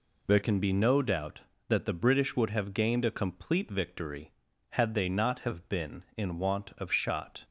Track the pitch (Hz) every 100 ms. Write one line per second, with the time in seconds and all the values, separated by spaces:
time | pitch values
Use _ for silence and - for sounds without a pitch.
0 | _ _ - 101 - 98 98 95 110 143
1 | 123 85 76 - _ _ _ 104 - 87
2 | 117 135 135 - 110 107 98 98 110 120
3 | 117 - 95 - - 180 196 95 85 -
4 | 80 73 78 _ _ _ _ - 113 110
5 | 92 95 117 123 127 85 _ 92 78 87
6 | - - 98 85 95 98 104 - - 120
7 | - 80 - - -